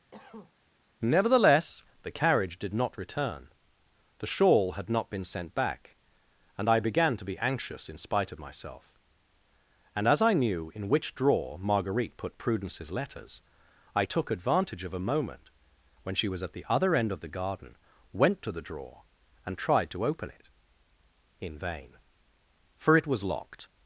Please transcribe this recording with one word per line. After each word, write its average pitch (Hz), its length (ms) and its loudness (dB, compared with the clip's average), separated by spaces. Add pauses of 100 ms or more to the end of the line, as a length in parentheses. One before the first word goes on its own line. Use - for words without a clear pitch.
(1000)
Nevertheless, 175 800 4 (180)
the 87 100 -8
carriage 110 480 2
did 95 140 -4
not 120 240 -2
return, 90 500 -6 (720)
the - 80 -8
shawl 110 480 4
had 92 160 -8
not 113 200 0
been 95 140 -4
sent 87 300 -6
back, 110 420 -4 (640)
and 107 100 0
I 113 120 6
began 117 360 2
to 92 100 -10
be 92 120 -6
anxious - 500 -4
in 80 80 -12
spite - 380 -2
of 73 60 -14
myself, - 600 -14 (960)
and 104 100 0
as 139 160 6
I 220 120 4
knew 95 420 0
in 104 140 -6
which 156 260 0
drawer 85 420 0
Marguerite 98 600 -2
put - 200 -8
Prudence's 95 540 -4
letters, - 480 -10 (560)
I 104 80 4
took - 300 0
advantage 110 540 0
of 87 100 -6
a 92 140 -2
moment 120 420 -4 (520)
when 95 120 -4
she 104 140 -4
was 92 140 -4
at 90 120 -8
the 87 120 -12
other 160 280 2
end 113 180 2
of 80 80 -6
the 78 120 -10
garden, 90 440 -6 (340)
went 147 300 2
to 104 120 -6
the 82 100 -6
drawer, 69 400 -12 (420)
and 95 140 -6
tried 110 320 2
to 95 160 -2
open 143 240 -4
it; - 180 -20 (920)
in 80 180 -8
vain, 78 400 -8 (800)
for 160 180 6
it 156 100 4
was 123 160 0
locked. - 460 -6 (180)